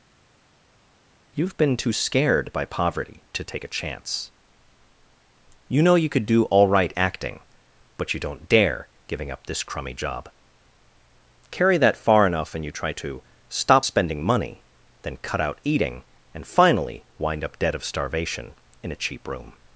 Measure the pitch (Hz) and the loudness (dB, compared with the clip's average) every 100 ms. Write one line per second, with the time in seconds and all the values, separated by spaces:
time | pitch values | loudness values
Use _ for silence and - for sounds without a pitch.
0 | _ _ _ _ _ _ _ _ _ _ | _ _ _ _ _ _ _ _ _ _
1 | _ _ _ - 185 - 147 123 117 110 | _ _ _ -4 -4 2 2 2 0 -2
2 | - 127 147 80 65 78 71 - 87 80 | 0 0 2 0 0 -6 -6 -2 0 -2
3 | - - _ - - - - - 82 58 | -8 -12 _ -10 -8 -10 -10 -8 -8 -10
4 | - - - _ _ _ _ _ _ _ | -10 -10 -10 _ _ _ _ _ _ _
5 | _ _ _ _ _ - _ 131 170 175 | _ _ _ _ _ -20 _ 2 6 4
6 | 156 143 107 113 - 98 98 98 87 - | 4 0 4 4 6 6 6 4 2 0
7 | 92 - 62 50 _ _ _ _ _ - | -2 -2 -10 -10 _ _ _ _ _ -8
8 | 78 78 76 71 80 113 92 60 - _ | -6 -4 -6 -10 2 4 4 -2 -12 _
9 | - 71 71 65 - 78 - - 67 65 | -12 -10 -8 -10 -8 -8 -6 -8 -8 -8
10 | 76 62 - _ _ _ _ _ _ _ | -6 -8 -12 _ _ _ _ _ _ _
11 | _ _ _ _ _ - 185 175 123 - | _ _ _ _ _ 0 2 4 4 4
12 | - 107 98 85 78 82 76 - 80 - | 4 6 6 2 -4 -6 -8 -6 -6 -6
13 | 73 65 _ _ _ - - 135 - - | -8 -10 _ _ _ -6 4 4 4 0
14 | 87 76 85 120 64 - _ _ _ _ | 0 -2 0 0 -2 -10 _ _ _ _
15 | - 67 - 92 76 - 139 151 73 62 | -12 -10 -6 -4 -4 -4 -4 -2 -2 -6
16 | - _ _ 82 - - 180 110 67 53 | -18 _ _ -16 -2 4 6 4 -2 -8
17 | _ - 78 78 - - 82 73 - 80 | _ -6 -4 -4 -6 -2 -2 -2 -6 -4
18 | 69 82 85 - - - _ _ 90 76 | -4 -4 -4 -8 -12 -20 _ _ -10 -8
19 | - 67 - 65 58 - _ | -8 -8 -10 -10 -12 -20 _